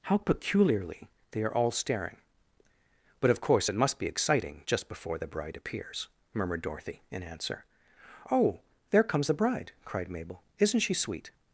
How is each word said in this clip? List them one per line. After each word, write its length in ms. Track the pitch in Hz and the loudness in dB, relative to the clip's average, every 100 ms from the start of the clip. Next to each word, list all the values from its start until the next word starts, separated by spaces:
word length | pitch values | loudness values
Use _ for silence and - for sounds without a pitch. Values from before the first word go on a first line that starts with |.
"How 120 | - 208 | 2 0
peculiarly 880 | - - - 196 190 104 87 - - _ _ | 2 -2 2 4 4 4 -2 -12 -18 _ _
they 140 | 110 | -4
are 100 | 110 | -2
all 160 | 120 120 | 2 0
staring! 480 | - - 110 90 - _ _ _ _ _ _ _ _ _ _ | 0 -2 -2 -4 -12 _ _ _ _ _ _ _ _ _ _
But 100 | 131 | 2
of 120 | 117 | 2
course 280 | - 120 - | 4 4 4
it 80 | |
must 240 | 101 139 - | 2 0 0
be 60 | |
exciting 580 | 85 - - 147 78 73 | -6 -4 2 2 0 -10
just 220 | - 101 - | -2 -2 -2
before 300 | - 87 80 | -10 -6 -6
the 100 | 82 | -4
bride 300 | 82 78 80 | -6 -6 -8
appears," 500 | - 110 - - - _ _ | -8 -8 -8 -12 -12 _ _
murmured 280 | 113 90 85 | -4 -2 -2
Dorothy, 420 | 80 78 - - _ | -4 -8 -10 -12 _
in 100 | 95 | -10
answer. 440 | 87 82 - - _ _ _ _ - - - | -10 -10 -8 -8 _ _ _ _ -20 -20 0
"Oh, 300 | 262 160 - _ _ _ | 4 4 0 _ _ _
there 140 | 202 | 4
comes 240 | 226 151 143 | 4 0 2
the 80 | |
bride!" 360 | 151 226 240 - _ | 2 0 0 -8 _
cried 260 | - 98 90 | -8 -6 -6
Mabel. 320 | 87 82 90 _ _ | -8 -8 -12 _ _
"Isn't 220 | 208 240 | 2 4
she 140 | - | 0
sweet!" 360 | 185 - 87 - _ _ | -2 -2 -6 -8 _ _